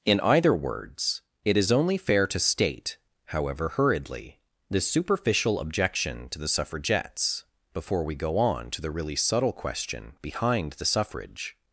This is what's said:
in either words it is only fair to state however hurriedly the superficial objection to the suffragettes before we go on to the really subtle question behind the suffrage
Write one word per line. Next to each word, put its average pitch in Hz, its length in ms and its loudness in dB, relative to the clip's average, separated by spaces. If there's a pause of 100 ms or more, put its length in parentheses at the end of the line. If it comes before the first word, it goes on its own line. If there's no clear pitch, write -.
in 104 160 6
either 147 320 6
words 62 680 -4 (240)
it 101 100 4
is 98 160 4
only 170 260 4
fair 101 300 4
to 92 120 -4
state - 580 0 (280)
however 73 440 -2
hurriedly 73 680 0 (300)
the 98 120 2
superficial 120 800 0
objection 76 720 -2
to - 100 -10
the 76 80 -4
suffragettes - 1000 -2 (280)
before 87 300 -2
we 76 120 -4
go 80 220 -2
on 78 340 0
to - 100 -8
the 78 100 -4
really 76 280 -4
subtle 120 360 0
question - 600 -8 (100)
behind 87 500 -2
the - 120 -10
suffrage 50 760 -4 (140)